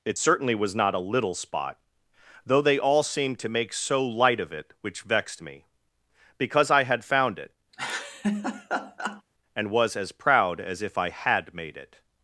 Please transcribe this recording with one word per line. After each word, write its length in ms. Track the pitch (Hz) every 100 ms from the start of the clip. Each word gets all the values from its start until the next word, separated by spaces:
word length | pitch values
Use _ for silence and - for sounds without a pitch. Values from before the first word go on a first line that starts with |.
It 160 | - 101
certainly 380 | - 175 135
was 200 | 110 104
not 200 | 104 101
a 140 | 92 92
little 260 | 127 104
spot, 420 | 85 - 78 69 - _ _ _ _ - -
though 160 | - 131
they 180 | 143 139
all 240 | 135 147
seemed 340 | 143 - 135 123
to 100 | 113
make 240 | 117 117
so 320 | - - 135
light 340 | 131 113 127 113
of 140 | 82
it 200 | 78 - -
which 200 | 104 -
vexed 400 | 98 110 - -
me, 240 | 80 69 _ _ _ _ _ _ _ _
because 340 | 127 147 147
I 120 | 143
had 200 | 127 120
found 340 | - 135 127 85
it, 140 | - _ _ - - - - - 208 208 262 - - 165 - - 214 - _ _ _
and 160 | 117 107
was 260 | 113 113 107
as 160 | 92
proud 480 | - - 131 95 87
as 220 | 95 87
if 140 | 101 -
I 120 | 87
had 460 | - 131 107 80
made 220 | 87 80 71
it. 240 | 67 _ _ _